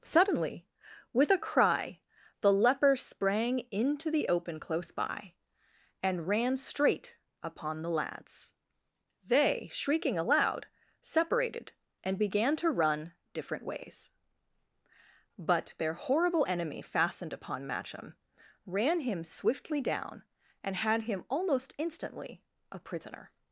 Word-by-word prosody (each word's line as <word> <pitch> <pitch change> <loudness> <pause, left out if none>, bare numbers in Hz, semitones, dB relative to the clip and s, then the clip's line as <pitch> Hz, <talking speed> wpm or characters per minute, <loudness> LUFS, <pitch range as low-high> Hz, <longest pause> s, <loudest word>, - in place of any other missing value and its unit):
Suddenly, 370 +4 +3 0.5
with 275 +8 +5
a 390 - +7
cry, - - +2 0.4
the 200 -2 +6
leper 265 +6 +5
sprang 230 +2 +1
into 285 +9 0
the 310 -1 +1
open 175 -2 0
close 165 +2 -3
by, 190 -4 -5 0.7
and 180 -3 -1
ran 235 +6 +2
straight 295 - +1 0.2
upon 155 0 -6
the 170 - -4
lads. 160 -2 -5 0.7
They, - - +3
shrieking 310 - +1
aloud, 165 - +2 0.3
separated 485 +3 +1 0.3
and 190 0 -2
began 215 +8 +2
to 335 +1 +3
run 155 - +1 0.2
different - - -6
ways. - - -7 1.3
But 175 -1 0
their 160 0 -1
horrible 315 - +2
enemy 175 -4 -3
fastened - - 0
upon - - -7
Matcham, - - -6 0.5
ran 240 - +1
him 210 - -3
swiftly 280 - 0
down, - - -4 0.4
and 195 -1 -4
had 220 +2 +1
him 205 -5 -4
almost 275 -3 0
instantly 325 +2 -6 0.3
a - - -9
prisoner. - - -10
235 Hz, 115 wpm, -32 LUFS, -, 1.3 s, a